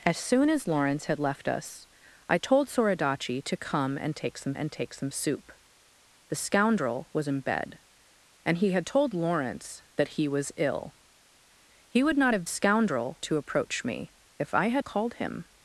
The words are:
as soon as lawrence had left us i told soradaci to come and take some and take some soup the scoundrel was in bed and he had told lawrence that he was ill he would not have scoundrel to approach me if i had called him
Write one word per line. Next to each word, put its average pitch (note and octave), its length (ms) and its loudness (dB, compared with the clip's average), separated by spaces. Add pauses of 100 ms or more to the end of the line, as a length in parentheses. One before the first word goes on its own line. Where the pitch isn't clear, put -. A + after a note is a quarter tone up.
as E3+ 140 2
soon C4+ 320 2
as D#4 180 0
lawrence C#3+ 380 0
had D3 140 -2
left C#3 280 -2
us - 400 -6 (400)
i F3 100 4
told C4+ 320 2
soradaci C#3+ 760 0
to - 140 -4
come C#3 400 -2
and D3+ 180 -4
take - 220 -6
some C#3 180 -4
and D3+ 180 -4
take - 220 -6
some C3+ 180 -6
soup - 420 -4 (760)
the D3+ 80 -4
scoundrel F3 760 0
was D3+ 140 0
in C#3 140 -2
bed - 400 -4 (640)
and E3+ 140 0
he F#3+ 120 2
had F3 160 0
told C#4+ 260 2
lawrence E3 680 -4 (140)
that D3 140 2
he D3+ 180 0
was C#3+ 280 -2
ill D#3 380 -2 (920)
he B3+ 160 4
would D#4 120 4
not C4 180 6
have F3+ 120 0
scoundrel F3 760 2
to D#3 140 0
approach - 460 -2
me A#2 300 -6 (260)
if - 160 -4
i E3+ 140 4
had C4+ 160 0
called A3+ 320 -4
him D2+ 300 -8 (200)